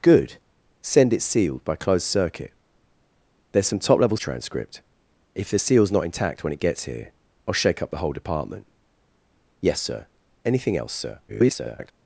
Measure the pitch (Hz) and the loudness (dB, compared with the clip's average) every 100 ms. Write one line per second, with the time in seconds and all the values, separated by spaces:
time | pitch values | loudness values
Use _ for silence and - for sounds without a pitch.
0 | 170 143 64 - _ _ _ _ - 143 | 8 6 4 -12 _ _ _ _ 2 4
1 | 127 71 - 120 87 65 - 78 - 92 | 4 2 0 0 0 -2 -6 -4 0 0
2 | - 101 87 - - _ _ _ _ _ | 0 -2 -2 -6 -16 _ _ _ _ _
3 | _ _ _ _ _ 104 98 101 - 135 | _ _ _ _ _ 0 0 -4 2 4
4 | 117 110 - 64 - 64 - - _ _ | 4 0 -4 -10 -8 -8 -10 -16 _ _
5 | _ _ _ - 101 104 - 127 101 98 | _ _ _ -10 -2 -2 4 4 4 2
6 | 85 - 95 - 80 73 87 - - 58 | 0 -4 -4 -4 -6 -2 -2 -2 -8 -10
7 | 52 _ _ _ - 95 98 82 - - | -12 _ _ _ -6 0 0 0 -6 -4
8 | 82 69 - 78 53 - - _ _ _ | -4 -6 -6 -6 -6 -12 -18 _ _ _
9 | _ _ _ _ _ _ 92 - - 57 | _ _ _ _ _ _ -2 0 -8 -10
10 | - _ _ _ 117 127 123 85 57 - | -12 _ _ _ -2 -2 -2 -4 -6 -10
11 | 58 53 _ - 123 - 60 55 - _ | -12 -12 _ 0 0 0 -10 -12 -18 _